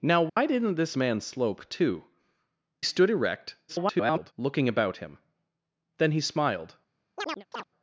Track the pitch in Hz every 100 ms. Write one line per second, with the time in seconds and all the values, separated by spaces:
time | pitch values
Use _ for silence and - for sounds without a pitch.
0 | 151 170 160 - 294 254 226 165 165 135
1 | 127 107 - 131 117 95 - - 160 82
2 | - _ _ _ _ _ _ _ - -
3 | 185 208 101 - - - - - 185 180
4 | - 160 - - 131 151 127 113 101 -
5 | 80 73 _ _ _ _ _ _ _ -
6 | 160 156 147 160 143 92 82 - _ _
7 | _ - 392 269 202 - 196 _